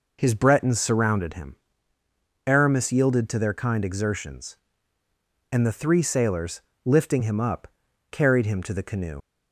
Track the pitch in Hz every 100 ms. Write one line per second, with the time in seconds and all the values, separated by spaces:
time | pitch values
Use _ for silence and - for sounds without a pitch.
0 | _ _ 135 110 131 143 127 113 - 113
1 | 110 107 85 85 69 71 _ _ _ _
2 | _ _ _ _ - 139 143 135 - 127
3 | 131 123 113 117 107 101 123 110 98 95
4 | 107 98 76 65 - - _ _ _ _
5 | _ _ _ _ _ 123 117 - 151 175
6 | 156 135 117 87 85 - _ _ 127 151
7 | - 135 110 104 117 87 - _ _ _
8 | _ - 143 127 107 98 87 95 - 101
9 | 85 71 _ _ _